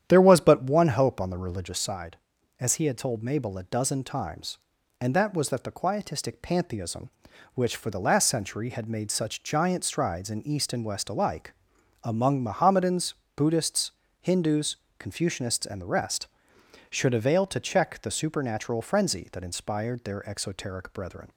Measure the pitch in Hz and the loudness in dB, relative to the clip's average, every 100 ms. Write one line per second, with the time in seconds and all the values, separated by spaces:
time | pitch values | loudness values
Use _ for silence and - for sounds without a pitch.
0 | _ 185 190 180 - 147 127 151 170 120 | _ 8 10 10 8 6 6 4 4 4
1 | 135 - 90 90 92 90 90 90 - 95 | 2 2 -6 -4 -6 -6 -6 -6 -6 -6
2 | 85 - _ _ _ _ 127 - 156 120 | -10 -16 _ _ _ _ -4 0 0 -2
3 | 135 113 117 147 113 95 90 120 135 139 | -4 -4 -2 -2 -2 -8 -4 -2 -2 -4
4 | 127 139 87 - - - _ _ _ _ | -4 -6 -6 -10 -12 -14 _ _ _ _
5 | 127 151 214 180 139 127 - - 175 208 | 0 2 2 0 -2 -2 -6 -4 -2 -2
6 | - 151 - - - 175 - 107 87 - | -6 -8 -8 -12 -2 -2 0 -6 -6 -10
7 | - _ _ - - - 120 - 117 - | -14 _ _ -20 -10 -2 -2 -2 -6 -2
8 | 117 196 - 127 98 101 120 127 110 113 | 2 4 2 0 -6 -8 -6 -6 -6 -6
9 | 107 - 110 - - 151 180 180 - - | -4 -4 -4 -6 -2 0 2 0 -2 -2
10 | 120 87 98 107 147 147 - 123 110 98 | -2 -2 -6 -6 -4 -2 -2 -4 -4 -6
11 | - 113 190 80 - _ _ _ _ _ | -6 -2 -2 -2 -12 _ _ _ _ _
12 | 120 113 127 139 117 98 180 190 180 180 | -4 2 2 2 -2 4 4 6 2 0
13 | - - _ - 151 160 - - - _ | -2 -10 _ 0 2 2 0 -2 -4 _
14 | _ _ - 185 156 151 151 - _ _ | _ _ 0 2 4 2 0 -8 _ _
15 | - - 170 - 120 - - 95 90 185 | -12 -2 -2 0 -2 -2 -4 -8 -2 0
16 | - - - _ _ _ _ - - - | 0 -6 -8 _ _ _ _ -20 -8 0
17 | 135 120 120 175 190 127 - 190 160 - | 2 4 4 2 2 -4 0 0 0 -4
18 | 107 - 156 156 131 110 - 117 - 202 | -6 -4 -2 -2 -2 -4 -2 -4 0 0
19 | 185 87 - 92 90 - - 104 113 123 | 2 -2 -8 -10 -8 -8 -4 -4 -4 -6
20 | 104 98 - 101 - 95 104 92 - - | -6 -8 -8 -8 -8 -8 -10 -10 -10 -10
21 | 87 87 - | -10 -12 -20